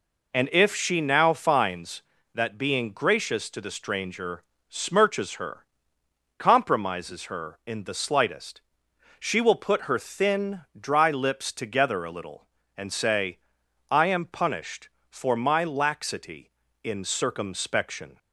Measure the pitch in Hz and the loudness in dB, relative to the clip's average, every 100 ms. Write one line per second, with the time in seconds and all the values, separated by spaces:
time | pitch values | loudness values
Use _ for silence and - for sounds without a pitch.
0 | _ _ _ 127 131 170 202 - - 175 | _ _ _ -2 2 4 4 2 -2 -2
1 | 143 143 165 156 - 139 104 90 85 - | 4 6 6 4 4 4 2 -2 -10 -14
2 | _ _ _ 113 113 104 139 135 117 104 | _ _ _ -4 -4 -2 -2 0 -2 -2
3 | 151 214 - 113 - - 98 - - 98 | 0 2 0 -4 -4 -10 -10 -10 -4 -4
4 | 92 90 90 87 _ _ _ - - 185 | -4 -8 -10 -10 _ _ _ -10 0 4
5 | 214 - 98 - 87 - _ _ _ _ | 4 2 -6 -8 -10 -10 _ _ _ _
6 | _ _ _ _ 180 240 - 123 95 90 | _ _ _ _ 6 6 6 0 0 -4
7 | 87 87 - 92 80 - - 110 98 92 | -6 -12 -10 -8 -8 -12 -10 -8 -8 -8
8 | - 143 113 71 - - _ _ _ _ | 0 2 2 -2 -16 -20 _ _ _ _
9 | _ _ - 220 233 190 - 196 - 120 | _ _ -2 2 4 4 2 0 0 -4
10 | - - 196 196 202 196 - 110 117 147 | -4 -2 0 0 -2 -8 -14 -14 0 4
11 | 160 139 131 131 - - 110 127 135 98 | 4 4 -2 -2 -8 -8 -2 2 2 2
12 | 85 85 78 73 _ _ _ - 101 - | -4 -8 -12 -16 _ _ _ -12 -8 -2
13 | 117 107 95 85 _ _ _ _ _ 143 | 0 2 0 -6 _ _ _ _ _ 2
14 | 170 185 170 - 170 92 - - - _ | 4 0 -4 -2 -2 -2 -8 -14 -18 _
15 | _ - 131 117 131 156 170 139 147 151 | _ -6 0 2 2 2 0 0 -2 -2
16 | - 98 - 76 - _ _ _ 113 98 | -8 -8 -12 -16 -18 _ _ _ -8 -6
17 | 92 - 131 - 101 90 - 113 - - | -6 -2 -2 -2 -8 -6 -2 -2 -4 -10
18 | 73 64 _ | -14 -20 _